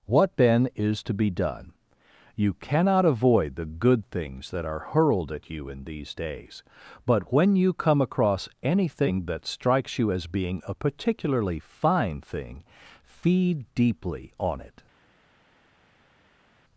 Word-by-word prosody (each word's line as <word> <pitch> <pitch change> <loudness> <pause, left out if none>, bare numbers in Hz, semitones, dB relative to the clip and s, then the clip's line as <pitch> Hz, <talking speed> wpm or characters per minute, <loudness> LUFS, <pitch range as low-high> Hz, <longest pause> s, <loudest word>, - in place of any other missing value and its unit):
What 195 -2 +4
then 125 0 +5
is 105 0 -1
to - - -3
be 105 +1 +1
done? 90 - -4 0.6
You 105 -2 +1
cannot 180 - +2
avoid 120 - +4
the 85 - -6
good 110 +8 +2
things 70 -6 -8
that 85 -2 -5
are 80 0 -6
hurled 145 - +2
at 75 - -9
you 75 -4 -9
in 70 0 -12
these 75 0 -10
days, - - -9 0.4
but 115 -5 +1
when 175 +10 +5
you 185 0 +4
come 155 -3 +3
across 105 -6 0
anything 145 - +1
that - - -6
strikes 130 +1 0
you 110 -4 +2
as 90 -2 -4
being 90 -1 -4
a 100 - -5
particularly 140 - -2
fine 75 -2 0
thing, 65 -3 -10 0.4
feed 175 -5 0
deeply 120 -4 -1
on - - -2
it. - - -20
110 Hz, 140 wpm, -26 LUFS, -, 0.6 s, then